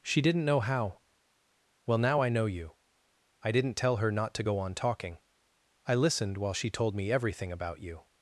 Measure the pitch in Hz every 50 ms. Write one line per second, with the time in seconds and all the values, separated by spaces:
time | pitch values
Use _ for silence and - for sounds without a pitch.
0 | _ - - 151 139 160 170 175 156 147 147 135 101 117 135 127 110 98 - _
1 | _ _ _ _ _ _ _ _ _ _ _ _ _ _ _ _ _ - 117 113
2 | 120 131 147 147 131 123 117 113 110 107 95 87 82 80 - _ _ _ _ _
3 | _ _ _ _ _ _ _ _ - 113 110 127 131 135 113 - - 127 123 104
4 | 110 110 104 107 107 110 _ - 107 107 104 98 95 95 92 - - 123 110 -
5 | - 87 85 - _ _ _ _ _ _ _ _ _ _ _ _ _ - 123 123
6 | 139 165 - - 110 98 98 98 101 101 95 - - 110 - - 117 110 101 101
7 | 98 101 120 135 120 110 92 - 98 90 87 85 87 85 82 - 104 87 82 80
8 | - _ _ _